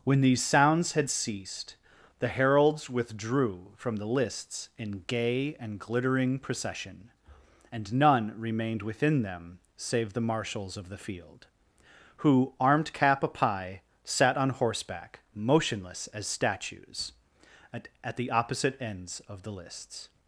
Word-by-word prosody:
When 135 +1 +4
these 130 -2 +5
sounds 155 +5 +5
had 150 -4 +1
ceased, 100 -4 -4 0.4
the - - 0
heralds 145 +4 +4
withdrew 115 -4 -2
from 115 -1 -5
the 105 - -7
lists 125 +5 -3
in 100 -5 -9
gay 125 - -1
and 105 -4 -9
glittering 130 +4 0
procession, - - -7 0.6
and 110 -2 -9
none 130 -6 +5
remained 115 -1 -3
within 125 +6 +1
them 90 -2 -11 0.2
save 115 -5 -2
the 120 - -3
marshals 110 -3 -4
of 100 -3 -12
the 100 - -11
field, 95 -4 -13 0.7
who, 135 -3 +4
armed 145 +4 +4
cap 140 -1 +4
a - - 0
pie, 95 0 -2 0.2
sat - - +4
on 135 0 +2
horseback, 120 -3 -4 0.2
motionless 105 - +1
as - - -7
statues, - - -3 0.6
at - - -11
at - - -7
the 125 +1 -5
opposite 130 +4 0
ends 95 -7 -8
of 100 -3 -15
the 110 - -10
lists. 90 -3 -13
120 Hz, 135 wpm, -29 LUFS, 105-135 Hz, 0.7 s, these